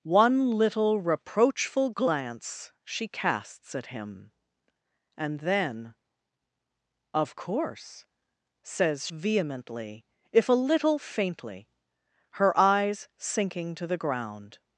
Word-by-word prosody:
One 235 Hz, +9 st, +5 dB
little 215 Hz, -1 st, +3 dB
reproachful 235 Hz, -, +1 dB
glance 140 Hz, -, -3 dB
she -, -, -5 dB
casts -, -, -4 dB
at -, -, -6 dB
him, 105 Hz, -4 st, -12 dB, 0.8 s
and 150 Hz, -1 st, -5 dB
then: 150 Hz, -, -1 dB, 1.2 s
"Of 155 Hz, -1 st, -1 dB
course," 255 Hz, -, -6 dB, 0.6 s
says 155 Hz, -7 st, -1 dB
vehemently, 130 Hz, -, -4 dB, 0.3 s
if 230 Hz, +1 st, +5 dB
a -, -, +6 dB
little 305 Hz, +4 st, +3 dB
faintly, 155 Hz, -, -5 dB, 0.6 s
her 195 Hz, -2 st, +3 dB
eyes 200 Hz, +1 st, +4 dB
sinking 175 Hz, -5 st, -3 dB
to 170 Hz, 0 st, -6 dB
the 180 Hz, +1 st, -1 dB
ground. 110 Hz, -9 st, -6 dB
175 Hz, 95 wpm, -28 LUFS, -, 1.2 s, a